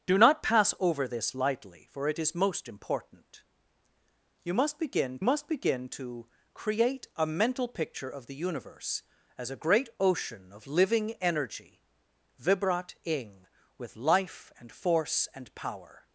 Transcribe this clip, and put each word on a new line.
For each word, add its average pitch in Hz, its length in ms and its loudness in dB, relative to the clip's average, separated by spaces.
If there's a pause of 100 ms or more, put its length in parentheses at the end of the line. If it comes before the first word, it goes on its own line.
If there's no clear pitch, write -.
Do 185 100 4
not 254 260 8
pass 226 360 4
over 147 280 0
this 113 280 -6
lightly, 127 560 -4
for 139 160 -4
it 156 100 -2
is 160 160 -2
most 185 340 -2
important. - 760 -8 (1000)
You 175 100 -2
must 262 260 0
begin 135 420 -2
must 277 260 0
begin 135 400 -2
to 123 400 -10 (260)
create 226 640 -2
a 160 100 0
Mental 233 400 0
Picture 156 420 -6
of 127 180 -10
the 139 100 -12
Universe 151 680 -6 (340)
as 123 140 -8
a 131 60 -6
Great 196 320 2 (100)
Ocean 110 540 0
of 110 160 -18
Living 208 520 2
Energy, 147 600 -4 (580)
vibrat 180 640 0
ing 107 440 -4 (320)
with 120 180 -10
Life 170 640 0
and 120 100 -16
Force - 640 0
and 131 220 -12
Power. 98 580 -10